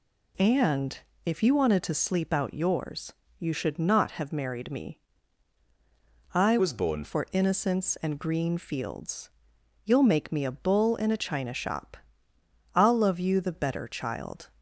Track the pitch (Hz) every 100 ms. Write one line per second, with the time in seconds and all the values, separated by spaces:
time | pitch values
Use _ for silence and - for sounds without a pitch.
0 | _ _ _ - 196 262 196 139 135 -
1 | _ _ - 160 226 285 262 190 - 151
2 | - 180 160 147 131 139 175 165 - -
3 | - _ _ _ 165 156 160 147 165 214
4 | - - 147 151 131 123 135 131 78 -
5 | _ _ _ _ _ _ _ _ _ _
6 | _ _ _ 180 208 233 185 110 85 76
7 | 73 156 - 190 190 190 196 185 - -
8 | 156 147 160 160 165 170 - 139 101 55
9 | - - - _ _ _ _ _ - 254
10 | 254 156 - 151 135 131 185 202 220 233
11 | 214 220 - 143 127 - - 71 - -
12 | - _ _ _ _ _ _ 180 214 240
13 | 202 175 180 190 180 160 143 - 117 -
14 | 120 113 - - - _